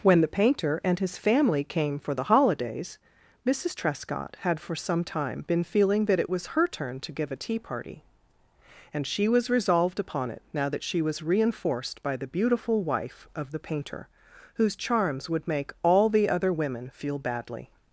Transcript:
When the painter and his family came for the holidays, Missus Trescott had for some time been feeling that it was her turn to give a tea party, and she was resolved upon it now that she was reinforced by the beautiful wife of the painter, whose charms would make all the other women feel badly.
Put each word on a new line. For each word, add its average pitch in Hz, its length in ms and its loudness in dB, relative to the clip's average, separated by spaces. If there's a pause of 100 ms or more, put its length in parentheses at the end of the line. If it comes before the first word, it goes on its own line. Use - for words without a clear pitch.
When 180 180 8
the 156 180 0
painter 196 440 2
and 180 140 2
his 190 220 -4
family 214 440 2
came 147 360 -2
for 143 160 -4
the 127 100 -2
holidays, 170 720 2 (480)
Missus 269 300 -2
Trescott - 680 -4
had 165 200 0
for 160 160 -6
some 170 260 -2
time 143 380 -4
been 170 240 0
feeling 208 400 2
that 190 160 2
it - 80 -2
was 180 180 -4
her 339 220 0
turn 131 320 -8
to - 120 -12
give 143 200 -4
a 127 40 -6
tea 226 220 -4
party, - 460 -10 (880)
and 147 120 -2
she 208 220 -2
was 240 240 2
resolved 185 480 2
upon 131 320 -4
it - 120 -12 (100)
now 143 160 0
that 139 160 -4
she 170 160 -2
was 156 200 -2
reinforced 170 800 -2
by 139 140 -4
the 131 140 -8
beautiful 226 520 0
wife 139 540 -4
of 139 160 -6
the 156 80 -6
painter, - 480 -6 (480)
whose 214 220 2
charms 180 520 0
would 165 200 -2
make 147 240 -2 (100)
all 196 260 6
the 214 200 4
other 185 240 2
women 131 380 -2
feel 143 280 -6
badly. 120 500 -6 (240)